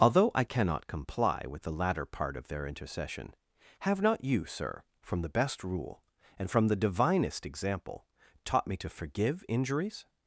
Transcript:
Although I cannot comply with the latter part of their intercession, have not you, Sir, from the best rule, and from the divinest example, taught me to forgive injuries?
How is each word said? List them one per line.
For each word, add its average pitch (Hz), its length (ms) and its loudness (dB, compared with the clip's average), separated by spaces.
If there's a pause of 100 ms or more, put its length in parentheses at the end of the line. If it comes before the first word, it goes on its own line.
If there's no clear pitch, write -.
Although 175 320 6
I 127 120 4
cannot 92 440 0
comply 85 580 0
with 71 180 -10
the 82 80 -4
latter 82 340 -2
part 71 320 -6
of 62 100 -12
their 73 180 -6
intercession, - 680 -8 (460)
have 196 200 0
not 214 240 2
you, 127 220 2
Sir, 50 380 -8 (180)
from 90 220 -2
the 82 60 -4
best 131 340 -2
rule, 90 400 -6 (340)
and 92 140 -4
from 110 160 4
the 107 80 4
divinest 107 720 2
example, 95 580 -6 (400)
taught - 220 0
me 95 100 -2
to - 120 -6
forgive 107 600 -2
injuries? 135 560 -2 (200)